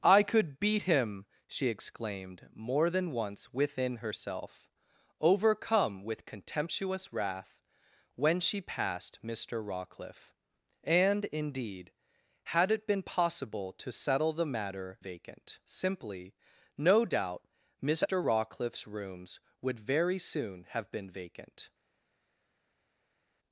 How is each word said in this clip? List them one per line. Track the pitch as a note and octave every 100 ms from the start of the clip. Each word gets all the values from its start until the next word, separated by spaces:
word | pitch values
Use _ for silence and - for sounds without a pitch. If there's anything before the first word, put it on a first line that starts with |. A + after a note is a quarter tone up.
'I | E3 G3+
could | G#3 A3 E3+ C3+
beat | G#3 G#3+
him!' | - D3 A2+ G2+ G2+ _ _
she | - C3
exclaimed | G#2+ - - A2+ G2 F#2 F#2 -
more | - A2+ C#3 E3+
than | F3+ F3+
once | A#2+ G#2 G2+ -
within | B2 D3 - B2+ A#2
herself, | G#2+ G2+ - F#2 - - - _ _ _ _ _
overcome | D#3+ F#3+ A3 G#3+ - A3 C3 G2
with | G2+ A2
contemptuous | - G#2+ - D3+ E3 - F#3+ F#3+ -
wrath, | A2 G2+ F#2+ - - _ _ _ _ _
when | - D3 F3
she | - G3+
passed | - - G#2 F2+ - -
Mister | A2 A2+ - A#2
Rawcliffe. | G#2 F#2 F#2 - F#2 - - _ _ _ _ _
And, | - E3+ F#3+ G3+
indeed, | G3+ D#3 D3+ C3 A2+ F#2 F2+ _ _ _ _ _
had | - E3 F#3
it | G#3+ -
been | G3
possible | - - E3+ - A2+ G#2 F#2+
to | - C3+
settle | - - C3+ D#3
the | D3+
matter | D#3+ A#2+ G2+ F#2+ F#2 G2
vacant | G2 F2 - - - - -
simply, | - F#3 F#3+ A2+ F#2 F#2 _ _ _ _ -
no | D#3+ G#3+ G#3+
doubt | B2+ F#2+ F2+ _ _ _ _
Mister | C#3 D#3+ - F#3
Rawcliffe's | D3 A2 A2 - A#2+ - -
rooms | G#2 G2 F2+ F2+ - _ _
would | B2+ A#2+
very | G#2 D3 F3 F#3
soon | - D#3+ A2 F#2 F2
have | A#2 G2+
been | A2 F#2+
vacant. | F#2+ F2+ - - - - _ _ _ _ _ _ _ _ _ _ _ _ _ _ _ _ _ _